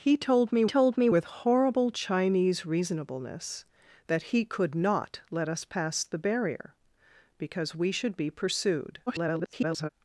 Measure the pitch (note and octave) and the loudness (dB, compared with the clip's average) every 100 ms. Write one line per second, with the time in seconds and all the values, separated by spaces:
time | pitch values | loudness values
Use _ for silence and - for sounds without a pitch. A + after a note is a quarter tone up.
0 | C#4+ D4 - B3 A#3 A#3 A3 C#4 C4 A#3+ | 4 2 4 2 4 2 4 4 4 4
1 | A#3+ E3+ - - A#3+ B3 C4+ B3+ B3 - | 4 4 0 -4 2 4 4 2 0 -2
2 | - F#3 F#3+ F#3+ F#3 F3 D#3+ E3 F3+ E3 | -2 0 2 4 2 0 -2 -2 0 -4
3 | D3 C3 B2 B2 - - - _ _ - | -6 -8 -8 -10 -10 -12 -16 _ _ -20
4 | - E3 - A#3+ A3 - F3 D#3+ F#3+ F#3+ | -2 -2 0 0 0 -2 0 2 2 0
5 | - - _ E3 D#3 D#3+ - F#3+ D#3+ - | -4 -16 _ -4 -4 -4 -6 -4 -4 -4
6 | - E3+ G3+ A#3 G3+ B2 - _ _ _ | -6 -4 -2 -2 -2 -4 -12 _ _ _
7 | _ - _ _ - F#3 D#3 D#3+ F3+ F#3 | _ -20 _ _ -8 -4 -6 -2 -2 0
8 | B3 F#3 D3+ - F#3 - G#3 D#3 - - | -4 -2 -6 -2 -4 0 0 0 -4 -8
9 | - G3+ E3 D#3+ E3+ - D#3+ E3 D#3 _ | -8 -4 -2 -2 -4 -4 -4 -2 -6 _